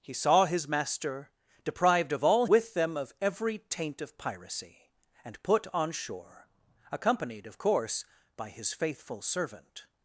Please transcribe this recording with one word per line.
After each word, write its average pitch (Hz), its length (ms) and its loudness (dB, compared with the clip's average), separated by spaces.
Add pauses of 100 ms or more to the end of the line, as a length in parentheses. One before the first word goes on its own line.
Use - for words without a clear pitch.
He 135 120 -12
saw 165 320 6
his 160 220 -2
master, 143 600 -4 (340)
deprived 175 480 2
of 135 120 -2
all 214 240 6
with 226 260 4
them 165 240 0
of 135 240 -6
every 214 380 -2
taint 156 420 -8
of - 160 -12
piracy, 92 720 -10 (340)
and 107 200 -14
put 208 240 2
on 160 240 -2
shore, - 560 -12 (440)
accompanied, 131 540 -2
of 107 140 -16
course, 151 460 0 (300)
by 110 140 -10
his 107 240 -8
faithful 135 480 -6
servant. - 640 -8 (180)